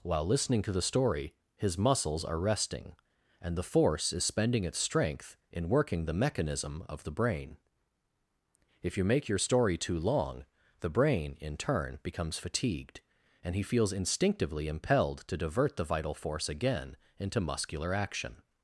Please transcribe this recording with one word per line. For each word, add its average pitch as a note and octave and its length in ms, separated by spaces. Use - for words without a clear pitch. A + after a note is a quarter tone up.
While D#2+ 220
listening A2 380
to - 80
the F#2 100
story, F2 540
his F#2 220
muscles E2+ 480
are E2 140
resting, - 560
and F2 160
the F2 140
force B2+ 420
is F2 120
spending A2+ 400
its E2 160
strength - 580
in E2+ 180
working G2+ 360
the D#2 80
mechanism D#2 760
of D#2 140
the D#2+ 80
brain. D#2 460
If - 160
you G2 60
make A#2+ 260
your G2+ 80
story A2 400
too F2 220
long, D#2 480
the F2+ 80
brain, E2+ 540
in D2+ 160
turn, C#2+ 440
becomes E2 360
fatigued, - 640
and F2+ 120
he G2+ 60
feels G#2+ 300
instinctively F2+ 760
impelled D2+ 600
to F2+ 100
divert E2+ 380
the F2 80
vital D#2 300
force D2+ 340
again D2+ 480
into G2+ 240
muscular D#2 520
action. G2 440